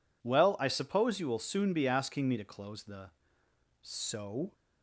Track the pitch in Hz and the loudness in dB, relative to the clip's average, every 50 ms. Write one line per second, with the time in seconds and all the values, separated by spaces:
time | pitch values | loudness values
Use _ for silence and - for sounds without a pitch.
0 | _ _ _ _ - 117 127 147 175 196 196 - 135 135 - - 139 - - 190 | _ _ _ _ -4 2 6 6 6 6 4 2 0 0 0 -2 -6 0 2 2
1 | 226 254 202 196 175 135 117 110 - - - 196 202 196 180 160 139 127 127 135 | 2 2 0 -2 -2 -2 -2 -2 -4 -2 -2 0 0 2 2 2 2 4 2 2
2 | 131 - - 147 139 131 123 110 101 - - - 101 101 107 - - - 101 98 | 0 -2 -4 -2 0 0 0 -2 -4 -10 -12 -12 -10 -10 -10 -12 -12 -12 -12 -12
3 | 95 92 _ _ _ _ _ _ _ _ _ _ _ _ _ _ _ - - - | -14 -16 _ _ _ _ _ _ _ _ _ _ _ _ _ _ _ -12 -8 -8
4 | - - - 107 104 101 104 127 170 208 _ _ _ _ _ _ | -6 -6 -6 -6 -8 -6 -6 -6 -6 -6 _ _ _ _ _ _